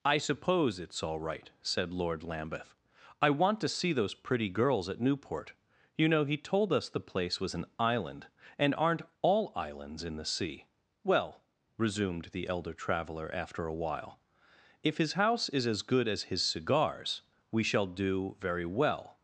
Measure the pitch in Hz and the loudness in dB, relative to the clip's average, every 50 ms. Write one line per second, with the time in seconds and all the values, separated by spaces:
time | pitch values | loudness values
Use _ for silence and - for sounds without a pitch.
0 | _ 151 147 156 - - 143 - - - 185 180 156 120 95 90 85 - - - | _ 4 2 4 2 0 -2 0 2 2 4 4 4 2 2 -2 -8 -10 -6 -6
1 | - 80 80 78 78 80 78 - - - _ _ - - - 104 92 85 92 90 | -4 -2 -2 -2 -2 -4 -6 -6 -10 -18 _ _ -6 -2 0 0 0 0 0 -2
2 | 87 85 82 78 76 82 82 78 78 78 78 - - - - _ _ _ _ - | 0 0 -2 -2 -4 -6 -6 -6 -6 -6 -8 -10 -10 -14 -20 _ _ _ _ -20
3 | - - - _ 151 151 143 143 180 196 214 214 165 135 - - - 180 156 127 | -20 -20 -2 _ 2 2 4 4 4 2 2 0 -2 -2 -2 0 0 2 2 2
4 | 104 92 - - - - 131 120 113 98 90 104 120 143 131 101 87 92 92 - | 2 0 -2 -8 -2 -2 0 0 0 0 2 2 2 4 4 2 0 -4 -4 0
5 | 117 131 143 139 - - 85 76 - - - _ _ _ _ _ _ _ _ - | 2 2 2 2 -2 -8 -8 -8 -8 -10 -20 _ _ _ _ _ _ _ _ 2
6 | 160 160 160 151 147 139 151 147 - - - 196 214 196 151 - - - - 98 | 4 4 4 4 4 2 0 -4 -2 0 2 2 4 4 2 0 0 0 -6 -6
7 | - - - 98 90 87 - - 95 87 - 85 82 - _ - 117 113 120 120 | -6 -2 -2 0 0 0 -2 -2 -2 -2 -2 -2 -4 -4 _ 0 2 2 2 0
8 | 90 69 69 71 - - _ _ - - - - 143 143 - - 156 165 165 156 | -2 -4 -8 -10 -14 -18 _ _ -20 -18 -2 2 2 2 2 2 2 2 0 0
9 | 165 _ _ _ - 165 196 220 208 - - - 82 76 73 71 71 71 78 80 | -4 _ _ _ 2 4 4 4 0 -2 -4 -4 -4 -4 -6 -10 -10 -10 -10 -8
10 | 85 82 78 78 78 - - - 104 80 69 - - _ _ _ _ _ _ _ | -6 -6 -6 -6 -6 -6 -4 -2 -4 -4 -4 -10 -16 _ _ _ _ _ _ _
11 | _ 190 185 139 87 160 - _ _ _ _ _ _ _ _ - 113 110 95 107 | _ 2 2 2 0 -2 -10 _ _ _ _ _ _ _ _ 0 0 0 2 0
12 | 101 92 87 85 80 - - 92 90 - 90 87 80 85 82 - - - 92 85 | 0 0 0 -4 -6 -6 -6 -6 -2 -2 -2 -4 -4 -8 -10 -6 -2 -2 -2 -2
13 | 82 82 80 80 78 78 - 90 82 - - - 85 80 80 80 82 80 73 64 | -2 -4 -6 -6 -6 -6 -4 -6 -6 -6 -6 -6 -4 -4 -4 -4 -4 -4 -4 -6
14 | - - - _ _ _ _ _ _ _ - - _ - _ _ - 156 151 - | -8 -12 -16 _ _ _ _ _ _ _ -20 -20 _ -20 _ _ -2 -2 0 2
15 | 165 151 - 175 202 220 240 226 - - - 139 120 120 110 101 - - 127 127 | -2 0 2 2 2 2 2 0 -2 -2 0 0 2 2 0 0 0 2 2 4
16 | 120 110 101 90 - - 95 87 - - - 85 78 78 127 156 143 90 - - | 4 2 0 -2 -2 -4 -2 0 0 0 -2 -4 0 2 2 4 2 0 -2 -6
17 | 67 - - - _ _ _ _ _ _ - 113 107 - - 113 101 92 87 92 | -6 -6 -6 -8 _ _ _ _ _ _ 0 0 2 4 2 2 2 0 0 0
18 | 98 95 95 95 95 95 - _ - 90 87 87 87 85 92 117 147 131 95 - | 0 2 2 0 0 -4 -6 _ -4 -2 -2 -2 -2 -2 0 2 2 2 2 -2
19 | - - - _ | -6 -14 -20 _